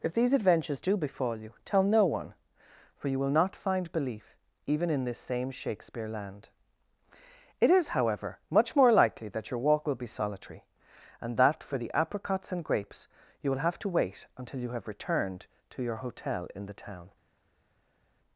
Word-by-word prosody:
If 165 - -2
these 245 +3 +3
adventures 170 - +3
do 195 +3 +2
befall 130 - -3
you, 110 +1 -13
tell 195 -2 +3
no 210 +1 +5
one; 165 - -3 0.6
for - - -5
you 135 -1 0
will 135 0 0
not 160 +7 +3
find 185 -3 -2
belief, 125 -9 -5 0.3
even 150 +4 0
in 140 -4 0
this 120 -1 -3
same 125 +1 -3
Shakespeare 110 -2 -5
land. 100 -1 -9 1.1
It - - +6
is, 360 -3 +6
however, - - -1
much - - +4
more 250 -4 +9
likely 115 - +4
that 105 +1 -6
your 120 - -3
walk 150 +2 +3
will 140 - +1
be 120 +1 -7
solitary, 105 -3 -2 0.5
and 115 0 -5
that 140 +5 +5
for 135 -3 -4
the 115 - -6
apricots 190 +3 -1
and 175 -2 -3
grapes 100 -8 -2 0.3
you 140 - -1
will 135 - 0
have 170 +4 -1
to 200 - -3
wait 100 - -1
until 130 +1 -7
you 125 -1 -4
have 120 -4 -6
returned 100 -3 -3 0.2
to - - -7
your 120 -2 -2
hotel 110 -7 -5
in 100 +1 -9
the 100 - -12
town. 90 -2 -12
135 Hz, 180 wpm, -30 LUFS, 110-175 Hz, 1.1 s, more